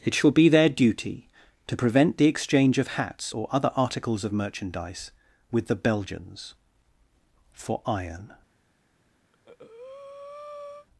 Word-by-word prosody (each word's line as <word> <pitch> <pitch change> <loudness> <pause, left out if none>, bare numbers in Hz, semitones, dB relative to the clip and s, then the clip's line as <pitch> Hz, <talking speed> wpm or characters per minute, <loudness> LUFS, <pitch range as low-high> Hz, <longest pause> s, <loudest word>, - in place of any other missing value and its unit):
It - - -1
shall 150 - +5
be 160 +3 +7
their 160 0 +6
duty 125 -7 -1 0.4
to - - -6
prevent 135 +5 +3
the 150 - +5
exchange 135 -4 +2
of 135 - -1
hats - - -6
or 110 - -7
other 140 +2 0
articles 120 -4 -3
of 110 - -5
merchandise 95 -3 -8 0.4
with 115 -1 -2
the - - -1
Belgians 100 -6 -6 1.0
for - - -8
iron. 90 +4 -7
115 Hz, 115 wpm, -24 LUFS, 100-135 Hz, 1.0 s, be